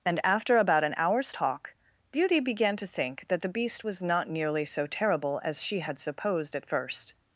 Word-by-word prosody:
And 175 -3 +1
after 215 +6 +4
about 180 -8 +5
an 150 -1 0
hour's 220 - +2
talk - - -3 0.4
Beauty 345 +2 +4
began 225 -6 +1
to 205 -1 -7
think 130 -6 -5
that 180 -2 0
the 190 - -3
Beast 230 +2 -1
was 205 -4 -4
not 175 0 +1
nearly 155 -1 -1
so 145 0 0
terrible 145 -5 0
as 155 -2 -2
she 200 -3 +1
had 150 -4 -6
supposed 155 0 -3
at 140 - -6
first. - - -3
175 Hz, 195 wpm, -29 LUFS, 155-215 Hz, 0.4 s, about